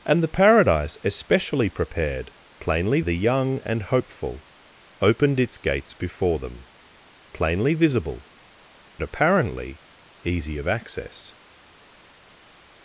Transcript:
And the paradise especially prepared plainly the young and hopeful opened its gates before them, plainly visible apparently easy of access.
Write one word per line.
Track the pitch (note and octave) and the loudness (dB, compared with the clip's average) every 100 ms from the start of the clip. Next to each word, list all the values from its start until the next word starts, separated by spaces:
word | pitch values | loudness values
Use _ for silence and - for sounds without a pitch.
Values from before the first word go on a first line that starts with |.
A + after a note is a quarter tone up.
And | - E3 | 2 0
the | D#3+ - | 2 4
paradise | G3+ A3+ C3+ D#2 D2+ - | 6 6 6 2 0 -4
especially | G2+ - - F#3 - - G#2 | -2 -2 2 0 2 0 0
prepared | - - - D2+ C2 B1+ - - - | 0 -4 -2 -2 -4 -8 -18 -20 -8
plainly | - E2 F#2+ C#3+ | -2 0 2 0
the | E2 | 0
young | F2 G#2+ C3+ C3 C3+ | 0 2 2 0 -2
and | - A2+ | -2 -4
hopeful | G2 B2+ - - C2 A#1+ - - - - - - | 0 0 0 -8 -8 -8 -16 -20 -20 -20 -20 0
opened | F#2+ A2+ C#3+ C3 | 2 4 2 2
its | B2 - | -2 -2
gates | - C#2 - | -2 -2 -6
before | - F2+ - F2+ D#2 | -8 -8 -2 0 0
them, | B1+ B1 - - - - - - - | -4 -12 -20 -20 -20 -20 -20 -20 -20
plainly | - E2 F2 B2+ | -4 -2 0 0
visible | D#3+ D#3+ B2 D#2+ A#1+ - - - - - - - - | 2 2 2 -4 -10 -16 -20 -20 -20 -20 -20 -20 -10
apparently | D2+ - D#3 F#3+ A2+ B1+ B1+ - - - - - | -8 0 2 2 0 -4 -10 -12 -20 -20 -20 -8
easy | F2 F2 D#2 D2 | -4 -4 -4 -4
of | D2+ | -2
access. | A2+ - - - - - - - - - - - - - - - - - - - - | -4 -4 -10 -10 -16 -18 -20 -20 -20 -20 -20 -20 -20 -20 -20 -20 -20 -20 -20 -20 -20